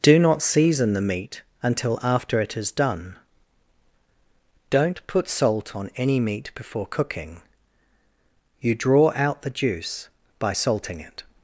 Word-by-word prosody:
Do 150 Hz, +2 st, +9 dB
not 160 Hz, -2 st, +5 dB
season 150 Hz, -8 st, +4 dB
the 100 Hz, -, -1 dB
meat 95 Hz, 0 st, -4 dB, 0.2 s
until 120 Hz, -1 st, 0 dB
after 125 Hz, -2 st, +1 dB
it 105 Hz, -, -5 dB
is 105 Hz, -2 st, -1 dB
done; 95 Hz, -, -2 dB, 1.6 s
don't 155 Hz, +6 st, +1 dB
put 185 Hz, -2 st, -1 dB
salt 110 Hz, -1 st, +1 dB
on 100 Hz, -1 st, -8 dB
any 130 Hz, +1 st, +1 dB
meat 105 Hz, -3 st, -3 dB
before -, -, -8 dB
cooking; 85 Hz, +2 st, -5 dB, 1.2 s
you 115 Hz, -, +1 dB
draw 135 Hz, +7 st, +5 dB
out 140 Hz, +1 st, -1 dB
the 140 Hz, -, -5 dB
juice 125 Hz, -10 st, -4 dB, 0.3 s
by -, -, -1 dB
salting 90 Hz, -5 st, -1 dB
it. 80 Hz, -, -15 dB
120 Hz, 135 wpm, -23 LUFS, 100-140 Hz, 1.6 s, Do